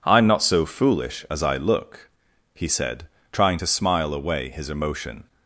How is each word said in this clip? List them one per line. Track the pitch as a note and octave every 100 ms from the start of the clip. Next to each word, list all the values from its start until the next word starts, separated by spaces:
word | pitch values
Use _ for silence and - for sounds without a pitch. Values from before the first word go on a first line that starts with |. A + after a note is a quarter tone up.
"I'm | - A2
not | G#2+ G#2+
so | - F2
foolish | D#2 - C3+ F2 B1 - -
as | D2+
I | D2+ C2+
look," | E2 G2+ - - - _ _ _ _
he | - E2
said, | - C2 B1 - _ _
trying | - G2 F2+
to | F2
smile | - F#2+ F2 D#2
away | C#2+ D2+ D#2 B1+
his | D2+ C#2+
emotion. | D2+ D2+ C#2+ C2 A1+ - _